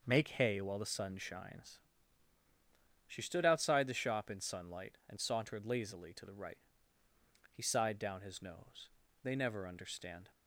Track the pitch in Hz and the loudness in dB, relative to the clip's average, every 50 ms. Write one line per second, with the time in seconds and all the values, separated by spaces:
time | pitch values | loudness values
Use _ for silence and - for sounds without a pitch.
0 | - 113 123 143 156 - - - 131 113 101 98 98 98 98 101 107 - - - | 4 6 6 6 6 4 4 4 4 4 4 2 0 0 -2 -2 -2 -2 -2 -2
1 | 101 95 95 95 - - 90 90 95 98 - - - - - - _ _ _ _ | -2 -4 -4 -6 -8 -8 -8 -8 -10 -10 -14 -14 -16 -18 -20 -20 _ _ _ _
2 | _ _ _ _ - _ _ _ _ _ _ _ _ _ - _ _ _ _ _ | _ _ _ _ -20 _ _ _ _ _ _ _ _ _ -20 _ _ _ _ _
3 | _ - - - - - - 175 170 165 165 156 - - 151 139 139 131 123 - | _ -12 -8 -8 -6 -2 0 6 8 8 8 8 6 6 6 6 6 4 0 0
4 | - 127 110 107 104 - 104 98 - - - 92 87 87 87 90 95 107 - _ | 2 2 2 2 0 -4 -8 -6 -6 -6 -6 -6 -6 -8 -8 -8 -8 -10 -12 _
5 | _ - 104 101 - - 120 113 110 - 113 107 104 113 123 123 110 101 95 87 | _ -14 -6 -4 -2 0 0 0 0 -2 -6 -6 -2 0 0 0 0 -4 -8 -10
6 | 87 82 90 - 92 95 98 101 95 85 - _ _ _ _ _ _ _ _ _ | -12 -12 -12 -14 -14 -14 -10 -10 -10 -10 -10 _ _ _ _ _ _ _ _ _
7 | _ _ _ _ _ _ _ - - - _ - 117 - - 123 113 110 107 104 | _ _ _ _ _ _ _ -20 -20 -18 _ -4 -2 2 4 4 4 4 2 0
8 | 107 101 95 92 98 98 92 - - 92 82 87 - - - - - - - - | -2 -4 -4 -4 -8 -10 -10 -8 -10 -10 -10 -12 -18 -18 -18 -18 -18 -18 -20 -20
9 | _ _ _ _ - 127 131 135 131 120 107 101 92 90 - 110 113 - - - | _ _ _ _ -4 -2 0 2 2 0 0 -2 -6 -6 -8 -10 -8 -8 -8 -8
10 | - 90 87 87 - - _ _ _ | -8 -10 -10 -10 -14 -18 _ _ _